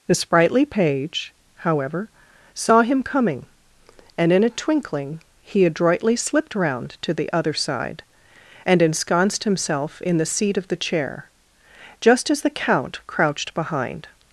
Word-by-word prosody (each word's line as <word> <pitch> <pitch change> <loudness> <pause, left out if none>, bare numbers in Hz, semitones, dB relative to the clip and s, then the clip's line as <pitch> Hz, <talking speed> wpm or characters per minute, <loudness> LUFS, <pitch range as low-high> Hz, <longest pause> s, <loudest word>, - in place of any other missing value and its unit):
The 180 - +4
sprightly 170 - +4
page, 155 - -2 0.2
however, 165 +5 -2 0.4
saw 225 0 +5
him 265 +2 +1
coming, 220 - -1 0.7
and 170 +1 +3
in 185 +3 +5
a 235 - +3
twinkling 160 - -4 0.2
he 195 -4 +3
adroitly 175 +7 +2
slipped 305 +3 -1
round 155 - -3
to 175 - -2
the 150 -2 -4
other 160 -2 0
side - - -4 0.6
and 180 -2 +5
ensconced 180 +6 +2
himself 165 -7 -2
in 180 -2 0
the 160 - +1
seat 200 +5 -1
of 195 -2 -4
the 180 - -2
chair, - - -4 0.7
just 245 +5 +5
as 300 0 0
the 300 - +1
Count - - -1
crouched - - -1
behind. - - -5
180 Hz, 140 wpm, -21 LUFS, 160-225 Hz, 0.7 s, saw